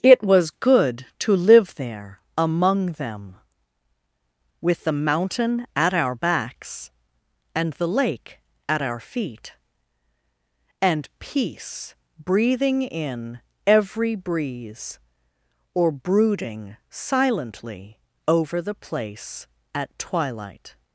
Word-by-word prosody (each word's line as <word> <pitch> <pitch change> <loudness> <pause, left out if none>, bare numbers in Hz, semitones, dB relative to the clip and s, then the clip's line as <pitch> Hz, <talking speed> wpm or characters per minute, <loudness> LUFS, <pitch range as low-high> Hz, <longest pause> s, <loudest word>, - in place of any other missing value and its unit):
It 255 -3 +10
was 190 -5 +5
good 135 - +3
to 205 - +3
live 205 +2 +8
there 105 -7 -10
among 180 +3 +2
them, 105 -9 -9 1.2
with 175 0 0
the 155 -2 0
mountain 195 +11 -1
at 170 +6 +3
our 140 -8 +1
backs 130 -4 -3 0.6
and 165 -1 -1
the 170 - -2
lake 220 - -2 0.3
at 155 - +1
our 120 -3 -3
feet, 175 - -8 1.3
and 160 -7 +2
peace 275 -3 -5 0.2
breathing 245 - +1
in 125 - -6 0.2
every 215 +2 +4
breeze 140 - -6 0.8
or 170 -2 +3
brooding 140 - -1
silently 115 - -3 0.3
over 165 +1 +2
the 210 +4 -6
place 105 - -9 0.3
at - - -6
twilight. 115 - -6
165 Hz, 95 wpm, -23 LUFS, 120-205 Hz, 1.3 s, It